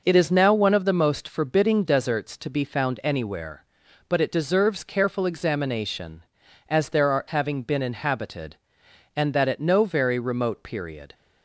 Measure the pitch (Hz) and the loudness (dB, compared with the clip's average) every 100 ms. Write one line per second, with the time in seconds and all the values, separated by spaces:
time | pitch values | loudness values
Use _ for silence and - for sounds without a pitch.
0 | - 180 160 185 196 214 202 208 185 180 | 6 4 4 4 6 6 4 4 2 2
1 | 151 139 - - 139 190 202 214 165 139 | 2 0 -6 -6 0 2 4 2 2 0
2 | 123 113 - - 143 143 139 143 131 127 | 2 -2 -4 -12 -6 -4 -2 -2 -2 -2
3 | 151 139 110 92 80 73 _ _ _ _ | -2 -2 -4 -6 -8 -14 _ _ _ _
4 | _ 175 156 170 147 185 208 196 - 202 | _ -2 0 -2 0 2 2 -2 -6 0
5 | 196 - 185 165 165 147 139 117 104 - | 0 0 -4 -2 -2 -2 -2 -2 -4 -8
6 | 85 80 - _ _ - _ 156 147 151 | -12 -14 -20 _ _ -20 _ -2 0 0
7 | 143 135 - 156 139 143 120 143 127 117 | 2 0 0 -4 -2 -6 -4 -2 -2 -4
8 | 151 123 107 87 78 - _ _ _ - | -4 -4 -6 -10 -12 -16 _ _ _ -20
9 | _ - 147 139 131 123 156 190 214 160 | _ -2 0 2 0 0 2 2 2 0
10 | 127 123 120 123 120 101 - 110 85 76 | 0 0 -2 -2 -2 -4 -8 -8 -8 -12
11 | 71 - _ _ | -18 -20 _ _